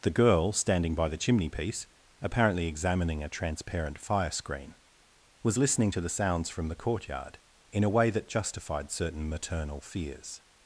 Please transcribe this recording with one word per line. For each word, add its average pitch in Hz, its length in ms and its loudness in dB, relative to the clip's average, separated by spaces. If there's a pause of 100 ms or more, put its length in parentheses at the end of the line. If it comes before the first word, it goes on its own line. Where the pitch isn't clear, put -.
The - 80 2
girl, 95 420 6
standing 85 440 2
by 80 140 2
the 78 80 -4
chimney 101 320 2
piece, 82 360 -6 (360)
apparently 101 440 2
examining 82 580 0
a 73 60 -8
transparent 78 720 -6
fire 95 320 -2
screen, 69 420 -8 (680)
was 117 160 2
listening 123 340 2
to 95 120 -2
the 85 80 -4
sounds 87 420 0
from 80 180 -4
the 80 60 -4
courtyard 71 640 -6 (340)
in 104 100 2
a 104 60 4
way 113 220 6
that 101 160 -2
justified - 640 -4
certain 78 380 -2
maternal 78 520 -4
fears. - 640 -8 (220)